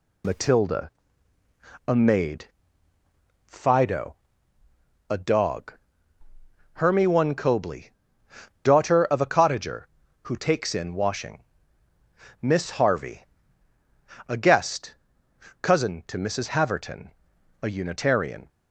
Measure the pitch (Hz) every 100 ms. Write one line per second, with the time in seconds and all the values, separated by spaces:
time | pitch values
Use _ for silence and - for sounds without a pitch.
0 | _ _ 98 92 - 120 98 52 - _
1 | _ _ _ _ _ _ - - - 120
2 | 117 104 80 76 - _ _ _ _ _
3 | _ _ _ _ _ - 135 127 120 85
4 | - - _ _ _ _ _ _ _ _
5 | _ 101 92 107 92 58 - - _ _
6 | _ _ - - - _ _ - 165 196
7 | 190 170 156 143 147 117 90 73 - _
8 | _ _ _ - - _ 135 147 151 170
9 | 170 139 139 170 160 123 87 57 - _
10 | _ _ - 120 - 160 - 101 87 90
11 | 101 98 - - _ _ _ _ _ _
12 | _ _ - _ 123 170 - - 113 90
13 | 64 58 _ _ _ _ _ _ _ _
14 | _ - - 120 175 135 - - - _
15 | _ _ _ _ - _ - 180 117 85
16 | - 95 101 - 120 151 147 92 - -
17 | - _ _ _ _ _ 113 95 87 85
18 | 139 120 76 55 - _ _